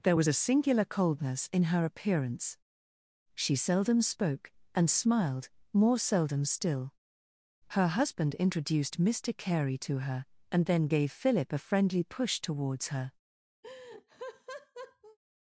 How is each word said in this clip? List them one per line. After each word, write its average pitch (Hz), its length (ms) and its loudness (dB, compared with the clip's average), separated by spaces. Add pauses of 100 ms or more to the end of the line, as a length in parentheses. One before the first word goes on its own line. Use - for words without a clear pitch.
There 175 140 4
was 156 140 4
a 143 60 2
singular 254 500 2
coldness 147 680 -2
in 180 120 4
her 170 200 2
appearance. 156 720 -2 (760)
She - 220 -2
seldom 196 440 2
spoke 170 520 -2 (240)
and 170 120 4
smiled 165 640 0 (240)
more 220 240 4
seldom 147 460 0
still. 143 500 -4 (760)
Her 190 180 2
husband 165 480 0
introduced 156 640 0
Mister 226 320 0
Carey 147 460 -2
to 135 220 -4
her, 131 260 -4 (260)
and 175 140 4
then 165 220 2
gave 147 260 2
Philip 226 400 0
a 143 120 -4
friendly 190 380 2
push - 380 -4
towards 139 480 -4
her. 131 240 -6 (2250)